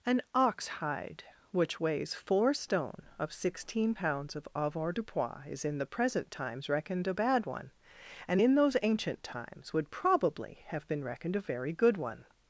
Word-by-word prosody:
An 250 +1 +3
ox 260 0 +4
hide - - -5 0.3
which 170 -4 +1
weighs 160 -3 -1
four 220 +9 +3
stone - - -2 0.2
of - - -3
sixteen 220 +5 -1
pounds 150 -8 -2
of 150 -1 -9
avoirdupois, 160 - -2
is 150 0 -6
in 145 -1 -2
the 140 - -1
present 240 - -1
times 135 +2 -6
reckoned 180 +5 0
a 190 - +1
bad 240 +3 +3
one; - - -8 0.6
and 180 +2 +4
in 245 +6 +7
those 290 -2 +6
ancient 220 +1 0
times - - -10
would 155 -2 0
probably 370 -1 +1
have 150 -2 -6
been 150 -3 -2
reckoned 165 +9 -4
a - - +2
very 145 -7 -4
good 230 +6 +5
one. 155 - -6
180 Hz, 170 wpm, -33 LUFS, 150-230 Hz, 0.6 s, in